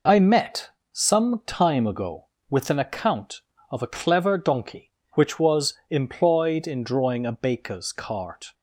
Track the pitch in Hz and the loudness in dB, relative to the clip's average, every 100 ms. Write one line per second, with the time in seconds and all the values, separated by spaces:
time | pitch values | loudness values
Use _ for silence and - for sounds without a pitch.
0 | - 202 190 220 - - - _ _ - | 6 6 6 4 2 -10 -12 _ _ -4
1 | - 214 240 233 - - 175 139 110 95 | 0 2 0 -4 -8 2 2 4 0 -2
2 | 92 76 _ _ _ 139 - 143 135 - | -8 -8 _ _ _ -2 0 -2 -2 -2
3 | 226 127 98 - _ _ _ 127 120 - | -2 -2 -8 -18 _ _ _ -8 -8 -4
4 | - 175 185 190 - 131 - - _ _ | 0 2 2 0 0 0 -4 -16 _ _
5 | _ - 151 - 160 151 139 - _ 147 | _ 2 2 4 2 2 -2 -8 _ -4
6 | 127 - 175 165 165 160 160 131 110 131 | -4 2 2 4 0 -2 -4 -8 -2 0
7 | 127 120 120 117 127 123 - 95 - - | 0 -2 -4 -4 -4 -4 -6 -10 -10 -12
8 | - 104 90 - - _ | -8 -8 -8 -12 -20 _